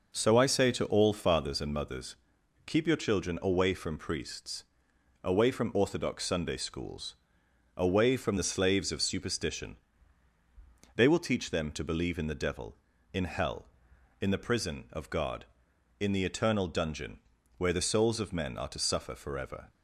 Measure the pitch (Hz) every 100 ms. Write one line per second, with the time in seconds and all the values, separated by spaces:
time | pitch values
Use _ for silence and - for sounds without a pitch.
0 | _ - - 117 135 - 127 120 - 104
1 | 107 104 95 82 71 71 76 73 71 64
2 | - - _ _ _ _ - 160 165 156
3 | - 98 87 85 98 90 92 92 85 76
4 | - 80 - - - - - _ _ _
5 | _ _ - 92 120 123 113 101 98 87
6 | 78 - - 90 73 65 - 67 53 50
7 | - - _ _ _ _ _ - 92 98
8 | 123 131 - 98 82 - 95 98 82 76
9 | - 92 95 - 80 - 52 - _ _
10 | _ _ _ _ _ - - _ - -
11 | 127 165 - 123 - 85 76 78 73 82
12 | 87 85 78 76 78 71 53 - _ _
13 | _ 95 90 - 76 50 - _ _ -
14 | _ _ 98 95 - 120 90 69 58 80
15 | - 87 69 60 - _ _ _ _ _
16 | 101 98 90 - 113 107 90 90 80 73
17 | 60 52 _ _ _ _ 90 87 - 110
18 | 113 110 98 87 71 55 71 - - -
19 | - - 73 69 65 - - _